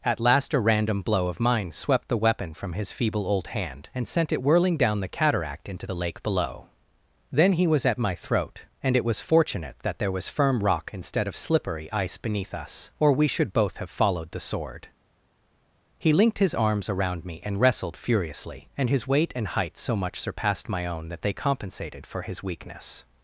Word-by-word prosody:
At 120 -2 +1
last 130 +6 +4
a - - +4
random 105 -2 +2
blow 90 0 +1
of 90 -1 -5
mine 115 -7 +1
swept 125 - 0
the 120 - +1
weapon 105 -7 +1
from 90 0 -7
his 100 +2 -3
feeble 110 -4 -1
old 100 -3 0
hand 70 +3 -6
and 125 -2 -3
sent 165 -2 0
it - - +1
whirling 170 +6 +4
down 120 -8 +2
the 95 - -3
cataract 85 - 0
into 95 - -8
the 95 - -5
lake 85 -2 -5
below. - - -2 0.6
Then 170 +8 +6
he 180 0 +3
was 155 -4 +3
at - - +3
my 105 -7 0
throat, - - -3 0.2
and 130 -1 +2
it 125 - +4
was 115 -3 +1
fortunate 100 - +2
that - - -3
there 100 - 0
was 95 -1 -1
firm 135 -5 +2
rock 100 - 0
instead - - -2
of - - -5
slippery 80 -1 -1
ice 95 -4 -1
beneath 105 -4 -4
us, - - -4
or 150 -1 +6
we 150 +2 +4
should 125 - +1
both 105 -1 +1
have - - -7
followed 85 -5 0
the - - -6
sword. - - -2 1.1
He 155 - +4
linked 215 +6 +4
his 195 -4 +4
arms 110 -3 +1
around 95 -4 -2
me 85 -1 -9
and 100 0 -3
wrestled 105 -9 +3
furiously, 90 -11 -2
and 135 -3 +1
his 135 -2 +1
weight 145 +5 +2
and 110 -6 -3
height - - -2
so 115 - 0
much 90 -2 -3
surpassed - - -2
my 90 -1 -2
own 80 -2 -6
that 85 -2 -10
they 100 - 0
compensated 135 -8 -4
for - - -6
his - - -6
weakness. 90 -9 -5
105 Hz, 205 wpm, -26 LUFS, 90-130 Hz, 1.1 s, Then